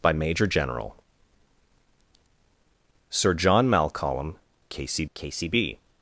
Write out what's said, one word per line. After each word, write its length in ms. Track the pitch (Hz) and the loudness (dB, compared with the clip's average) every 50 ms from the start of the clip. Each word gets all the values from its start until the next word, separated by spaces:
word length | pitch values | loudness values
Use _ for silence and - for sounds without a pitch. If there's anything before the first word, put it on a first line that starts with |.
By 120 | - 82 80 | 2 2 2
MAJOR 340 | 78 78 78 85 - 107 | 2 0 -2 0 0 0
GENERAL 500 | 92 - 82 71 64 60 60 53 53 - - _ _ _ _ _ _ _ _ _ _ _ _ _ _ _ _ _ _ _ _ _ _ _ _ _ _ _ _ _ _ _ _ _ _ _ _ _ _ _ _ _ _ | 2 2 0 0 0 -4 -6 -8 -10 -12 -18 _ _ _ _ _ _ _ _ _ _ _ _ _ _ _ _ _ _ _ _ _ _ _ _ _ _ _ _ _ _ _ _ _ _ _ _ _ _ _ _ _ _
SIR 240 | - - - 98 90 | -4 2 2 2 2
JOHN 340 | 82 87 95 95 113 123 127 | 4 4 4 4 6 4 4
MALCOLM, 640 | 110 87 78 76 - - - 71 65 64 73 80 90 - _ _ _ _ _ _ | 4 4 2 0 -2 -4 -4 -2 -2 -2 -4 -6 -10 -12 _ _ _ _ _ _
K 180 | - - 69 | -10 -10 -8
C 180 | - - - 78 76 _ | -6 -4 -4 -4 -6 _
K 160 | - - 71 | -12 -12 -10
C 160 | - - 85 | -8 -6 -6
B. 320 | 80 - 117 104 65 57 _ _ _ _ _ | -2 0 0 -2 -2 -6 _ _ _ _ _